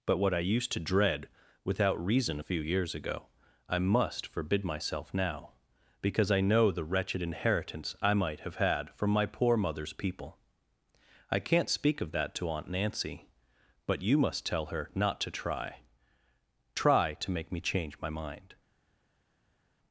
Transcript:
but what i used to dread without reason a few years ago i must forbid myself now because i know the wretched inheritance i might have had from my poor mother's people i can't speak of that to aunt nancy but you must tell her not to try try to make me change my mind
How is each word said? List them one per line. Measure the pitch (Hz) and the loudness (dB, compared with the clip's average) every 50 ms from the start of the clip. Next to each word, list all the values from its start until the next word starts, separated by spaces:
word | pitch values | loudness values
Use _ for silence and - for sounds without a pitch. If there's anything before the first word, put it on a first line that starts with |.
| _ | _
but | - 95 | 2 2
what | 87 98 98 90 | 4 4 2 2
i | 87 | 2
used | 87 92 107 120 - - - | 2 2 0 0 0 -2 -6
to | 107 | -6
dread | 82 76 92 98 104 95 76 73 71 - _ - _ _ _ _ _ | -2 2 4 4 4 4 2 -2 -6 -14 _ -20 _ _ _ _ _
without | 98 98 - 101 98 90 85 87 | -4 0 2 2 2 2 0 0
reason | 95 113 131 120 - 76 | 2 2 2 2 0 -4
a | 73 73 - | -4 -2 -2
few | 92 82 | -2 -2
years | 76 78 87 95 90 82 - | 0 0 0 0 0 -2 -4
ago | 78 76 78 76 76 - _ _ _ _ _ _ _ _ - | -6 -4 -6 -6 -6 -8 _ _ _ _ _ _ _ _ -2
i | 92 90 | 0 2
must | 90 95 104 123 110 - - - - | 4 4 4 4 2 0 -2 -10 -12
forbid | - - 85 78 82 101 101 104 | -6 -6 -6 0 0 0 0 0
myself | 87 78 78 - - 80 76 73 - | -2 -4 -4 -4 -4 -4 -6 -6 -4
now | - 98 95 87 76 69 - - _ _ _ _ _ _ _ _ _ _ | -2 -2 0 0 -2 -6 -12 -16 _ _ _ _ _ _ _ _ _ _
because | - 101 95 - 104 95 | -2 0 2 2 2 4
i | 101 95 | 4 4
know | 95 98 107 117 113 104 | 4 4 6 6 4 4
the | 85 85 80 | 2 0 -2
wretched | 78 90 92 92 - - 92 | 0 0 0 0 -2 -4 -4
inheritance | 87 85 80 - - 117 107 85 82 - - 82 71 - - _ | -4 -4 -4 0 0 2 2 2 0 -4 -10 -10 -10 -10 -8 _
i | 98 104 104 | 0 2 4
might | 101 92 78 76 - | 4 2 0 -2 -6
have | - 90 85 | -8 -10 -2
had | - 101 92 80 73 73 - - | 0 0 2 2 0 -4 -8 -6
from | - 107 101 | -2 0 2
my | 104 107 107 | 2 2 0
poor | 104 - - 123 120 120 | -2 0 0 2 4 4
mother's | 113 98 82 76 80 78 - | 4 2 0 -2 -4 -6 -8
people | - - - 98 90 - 71 - - _ _ _ _ _ _ _ _ _ _ _ _ _ _ _ - - _ _ | -8 -4 -4 -4 -4 -4 -12 -12 -12 _ _ _ _ _ _ _ _ _ _ _ _ _ _ _ -20 -20 _ _
i | 101 101 | -2 -2
can't | - - 165 170 - - | 0 2 2 2 2 0
speak | - - - 147 151 - | -4 2 2 0 2 2
of | 98 78 | -6 -4
that | 85 80 73 71 - | -2 -2 -4 -2 -4
to | - 87 82 | -4 -4 -2
aunt | 80 76 - - | -2 -4 -4 -4
nancy | 90 92 101 107 - - - 82 80 - - _ _ _ _ _ _ _ _ _ _ _ _ | -2 -2 -2 -2 -2 -4 -6 -6 -8 -10 -16 _ _ _ _ _ _ _ _ _ _ _ _
but | - 95 71 | -2 -2 0
you | 90 104 135 | 2 2 4
must | 156 131 85 - - - | 4 4 2 0 -4 -4
tell | - 90 80 78 | -2 -2 -2 -2
her | 78 85 78 76 - - | -2 -4 -4 -4 -4 0
not | 95 104 101 - - | 0 0 0 0 -2
to | - - | -6 -8
try | - - - 87 76 64 57 - - - _ _ _ _ _ _ _ _ _ _ _ _ _ _ _ _ _ _ _ | -6 -6 -4 -4 -4 -2 -4 -8 -10 -16 _ _ _ _ _ _ _ _ _ _ _ _ _ _ _ _ _ _ _
try | - - 147 139 113 87 80 78 | 0 4 4 6 6 4 2 -2
to | - - - | -6 -4 -2
make | 90 85 80 - | -2 -2 -2 -4
me | 90 85 | -6 -4
change | - - - 95 82 76 - _ | -4 0 0 0 -2 -2 -6 _
my | 78 80 | -6 -4
mind | 80 78 80 73 71 - 92 95 - _ _ _ _ _ _ _ _ _ _ _ _ _ _ _ _ _ _ _ _ _ _ _ _ _ _ _ | -4 -4 -6 -6 -8 -12 -16 -20 -20 _ _ _ _ _ _ _ _ _ _ _ _ _ _ _ _ _ _ _ _ _ _ _ _ _ _ _